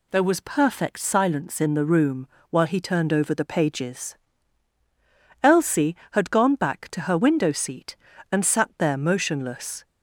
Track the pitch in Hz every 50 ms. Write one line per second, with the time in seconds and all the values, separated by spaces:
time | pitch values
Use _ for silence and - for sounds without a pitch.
0 | _ _ - 190 190 185 185 - _ - - 294 285 254 - - 175 - _ -
1 | - - - 196 196 185 156 143 151 - - - 156 151 151 151 147 151 170 165
2 | 151 139 131 131 131 _ _ _ _ _ - 165 165 - 196 190 - - 180 170
3 | 165 156 156 151 151 - 156 - 147 - - 180 160 151 - - 131 123 127 -
4 | - - - _ _ _ _ _ _ _ _ _ _ _ _ _ _ _ _ _
5 | _ _ _ _ _ _ _ _ - 277 330 349 302 - - 170 147 156 175 _
6 | - _ - 214 185 - - 220 233 262 285 - 180 143 - _ - - - 185
7 | 156 - 180 165 220 285 320 311 196 160 139 - - - 131 131 _ - - _
8 | _ _ _ - - _ - 196 196 - - 226 214 - _ - 180 151 139 135
9 | 143 165 190 190 - - 160 139 131 123 120 - - - - - - _ _ _